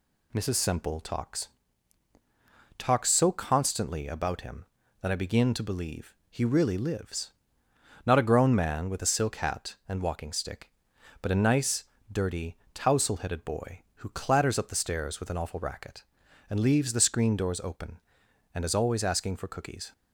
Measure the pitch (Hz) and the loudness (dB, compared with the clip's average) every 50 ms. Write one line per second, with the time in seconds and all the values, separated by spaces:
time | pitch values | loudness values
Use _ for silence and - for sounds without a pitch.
0 | _ _ _ _ _ _ - 110 - - 123 - - 101 92 85 - 76 78 80 | _ _ _ _ _ _ -4 -4 -2 0 -2 0 0 0 0 0 -2 -4 -6 -6
1 | - - - 76 76 _ - - - - _ _ _ _ _ _ _ _ _ _ | -6 -6 -6 -6 -6 _ -10 -10 -10 -10 _ _ _ _ _ _ _ _ _ _
2 | _ _ _ _ _ _ _ _ _ _ _ - - _ _ - - - 127 120 | _ _ _ _ _ _ _ _ _ _ _ -20 -20 _ _ -8 0 2 2 2
3 | - - - - 165 180 180 - - - 131 139 135 - - - 101 67 87 78 | 2 2 4 4 4 4 2 -2 0 2 2 2 2 0 -2 -2 -4 -2 -4 -6
4 | 71 69 78 78 85 90 90 - - 62 65 69 - _ _ _ _ _ _ _ | -6 -6 -4 -2 -2 -2 -2 -4 -8 -12 -14 -14 -16 _ _ _ _ _ _ _
5 | - 92 95 87 95 90 113 117 123 127 113 - 110 104 95 90 87 80 78 117 | -4 -4 -2 -2 -2 2 4 4 4 4 2 -2 -4 -4 -4 -4 -6 -6 -8 -12
6 | - - _ _ _ _ _ - 120 117 131 165 170 117 92 92 123 165 160 - | -14 -18 _ _ _ _ _ -2 0 2 4 4 4 2 0 -2 -2 -4 -4 -6
7 | - - - - - - _ _ _ _ _ _ _ _ _ _ _ - - - | -10 -10 -10 -10 -10 -10 _ _ _ _ _ _ _ _ _ _ _ -20 -20 -4
8 | - 117 127 139 120 110 117 120 131 131 123 101 85 80 76 78 87 95 95 90 | 4 6 6 6 6 6 6 8 8 6 6 4 4 2 0 -2 -2 -4 -4 -2
9 | - - - - 110 107 - - 90 76 - - _ - - _ _ - 95 92 | -2 -2 0 0 -2 -2 -2 -2 -2 -2 -2 -4 _ -16 -16 _ _ -8 -6 -2
10 | 90 85 76 - 80 76 - - - - - _ - _ _ _ _ _ _ _ | -2 -4 -4 -4 -10 -8 -6 -6 -6 -8 -12 _ -16 _ _ _ _ _ _ _
11 | - - - - - 95 92 98 104 110 123 139 135 - - - - _ _ _ | -20 -20 -20 -6 -2 0 2 4 4 4 4 4 2 0 -4 -4 -6 _ _ _
12 | _ - 104 107 95 92 87 85 82 85 - _ _ _ _ - - 135 143 139 | _ -6 -2 0 0 0 -2 -4 -6 -6 -10 _ _ _ _ 0 2 2 4 4
13 | - - 104 - - 85 85 80 _ - 76 76 - - 90 - _ _ _ _ | 2 0 -2 -4 -2 -6 -6 -6 _ -8 -8 -8 -8 -12 -16 -18 _ _ _ _
14 | - 107 _ - - - 131 143 139 139 117 - - - - - - - 87 82 | -16 -12 _ -8 2 4 4 4 4 4 0 0 -4 -2 -4 -4 -4 -2 -4 -4
15 | 73 69 - - 90 - 87 87 85 - - 87 85 71 65 - - - - - | -4 -6 -8 -8 -8 -6 -4 -4 -4 -4 -6 -6 -6 -6 -8 -10 -16 -16 -16 -18
16 | _ _ _ _ _ _ - _ _ _ 104 104 107 127 143 147 143 127 117 120 | _ _ _ _ _ _ -20 _ _ _ -2 2 4 4 4 4 2 0 2 2
17 | - - - 120 113 113 107 95 95 92 90 - - 90 85 _ - 80 80 - | 2 2 4 2 2 4 4 2 0 0 -2 -2 -6 -8 -8 _ -12 -12 -12 -18
18 | _ _ _ _ _ _ _ _ _ _ _ 90 85 82 - 101 117 120 117 107 | _ _ _ _ _ _ _ _ _ _ _ -4 -2 0 2 2 2 2 0 0
19 | 107 95 92 - - 98 92 - - - - - - - - - - - _ _ | 0 0 0 0 -2 -4 -6 -4 -8 -10 -10 -12 -12 -12 -14 -14 -14 -16 _ _
20 | _ _ | _ _